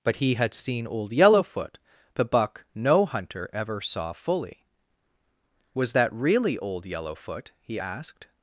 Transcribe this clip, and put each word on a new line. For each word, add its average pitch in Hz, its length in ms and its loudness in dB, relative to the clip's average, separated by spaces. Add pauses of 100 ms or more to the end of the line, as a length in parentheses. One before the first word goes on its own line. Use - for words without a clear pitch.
But 117 140 0
he 131 160 2
had 113 200 0
seen 117 340 -2
Old 107 260 -6
Yellowfoot, 190 640 4 (380)
the 123 100 2
buck 113 480 0
no 147 320 4
hunter 92 480 -8
ever 107 280 -6
saw 85 320 -4
fully. - 520 -4 (1080)
"Was 127 180 -2
that 120 180 4
really 160 460 0
Old 92 300 -6
Yellowfoot?" 80 640 -8 (100)
he 110 180 -8
asked. 95 500 -10 (160)